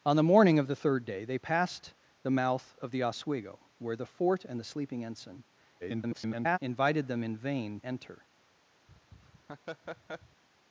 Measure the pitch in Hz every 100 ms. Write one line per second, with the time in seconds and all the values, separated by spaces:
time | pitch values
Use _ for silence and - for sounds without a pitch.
0 | 147 151 160 202 196 156 135 143 156 131
1 | 117 98 113 127 - 165 180 - - _
2 | _ _ 135 131 127 127 - - 127 127
3 | 123 - - 139 98 98 _ _ 117 113
4 | 123 - 180 190 - 123 110 151 139 123
5 | 113 110 - 92 - _ _ _ 87 113
6 | 117 117 110 117 120 180 131 123 139 156
7 | 131 120 113 107 131 139 107 104 127 127
8 | - 87 _ _ _ _ _ _ _ -
9 | _ - - - - 143 - - - 165
10 | _ 165 - _ _ _ _